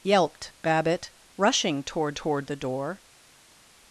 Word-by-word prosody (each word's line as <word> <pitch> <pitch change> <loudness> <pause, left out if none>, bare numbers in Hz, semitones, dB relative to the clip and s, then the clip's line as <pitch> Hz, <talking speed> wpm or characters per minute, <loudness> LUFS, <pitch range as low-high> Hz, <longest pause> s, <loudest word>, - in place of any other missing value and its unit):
yelped 190 -5 +3
Babbitt, 165 +2 +2 0.3
rushing 200 - +4
toward 150 -2 -3
toward 145 -2 -2
the 145 - -4
door. 140 +5 -5
160 Hz, 110 wpm, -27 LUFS, 145-185 Hz, 0.3 s, rushing